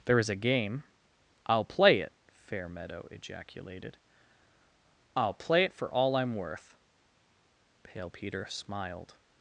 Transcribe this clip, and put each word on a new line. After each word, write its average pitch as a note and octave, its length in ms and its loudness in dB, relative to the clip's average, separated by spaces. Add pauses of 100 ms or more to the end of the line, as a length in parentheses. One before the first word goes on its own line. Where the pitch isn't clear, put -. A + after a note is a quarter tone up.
There B2 140 6
is G#2+ 100 2
a G#2 60 0
game."" A#2 480 0 (600)
I'll A2 200 2
play F3+ 340 6
it!" D#2 140 -6 (340)
Fairmeadow F2 640 -8
ejaculated." F#2 880 -12 (1200)
I'll G#2+ 180 2
play F3 300 2
it F#3+ 120 0
for - 160 -6
all C3+ 260 2
I'm B2+ 200 0
worth!" D#2+ 380 -8 (1080)
Pale F2+ 260 -10
Peter G2 400 -8
smiled. F2+ 680 -8 (260)